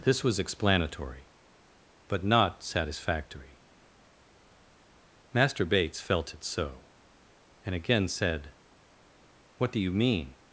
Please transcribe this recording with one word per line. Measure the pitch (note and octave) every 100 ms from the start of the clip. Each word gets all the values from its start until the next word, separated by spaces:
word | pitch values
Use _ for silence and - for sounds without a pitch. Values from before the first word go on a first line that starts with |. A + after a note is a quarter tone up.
This | - B2+
was | C3+ G2
explanatory, | F#2 - G2+ F#2 D#2 - C#2 C2 - _ _ _ _ _ _ _ _
but | G2
not | G2 A#2 F#2+ -
satisfactory. | - F2 D#2 D#2 - D#2+ - C#2+ C#2+ - - _ _ _ _ _ _ _ _ - - _ _ - _ _ _
Master | A#2+ C3+ -
Bates | F2+ G2 E2+ -
felt | - F2+ D2
it | -
so; | - - D2+ C2+ - _ _ _ _ _ _ _
and | -
again | F2+ D#2+ A#2 F#2
said, | - F#2 D#2 C#2+ - _ _ _ _ _ _ - _ _ _
"What | B2
do | A2+
you | F#2
mean?" | F#2+ B2 G2 C2 - _